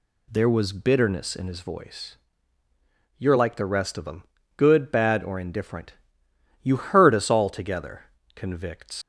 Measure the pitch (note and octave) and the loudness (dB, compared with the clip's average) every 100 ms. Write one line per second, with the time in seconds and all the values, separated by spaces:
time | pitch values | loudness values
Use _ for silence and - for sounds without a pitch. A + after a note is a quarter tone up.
0 | _ _ _ A2 A#2 A2+ G2 G2 B2+ C3 | _ _ _ 0 2 2 -2 -2 0 2
1 | A2+ F#2 - - F#2 F2 F2+ D#2+ - - | 2 0 -8 -10 -10 -10 -12 -12 -14 -18
2 | - _ _ _ _ _ _ _ _ _ | -20 _ _ _ _ _ _ _ _ _
3 | _ _ B2+ C3 A#2 - G2 G2 F#2+ - | _ _ 2 2 2 -2 -2 -2 -4 -8
4 | D#2 D#2+ _ _ _ - C#3+ D#3 C#3 A#2 | -12 -16 _ _ _ 2 4 4 2 0
5 | A2 A2 F#2 F#2+ F2+ G2 - F2 D#2 _ | 2 0 -4 -8 -6 -8 -10 -14 -16 _
6 | _ _ _ _ _ _ C3 C3+ - G3 | _ _ _ _ _ _ -4 -4 2 6
7 | E3+ A2 - A2+ G2 - G2 F2+ - - | 8 6 2 2 0 -4 -6 -8 -8 -18
8 | - _ _ - F#2+ E2+ F2 D#2 - - | -20 _ _ -12 -10 -8 -10 -12 -16 -16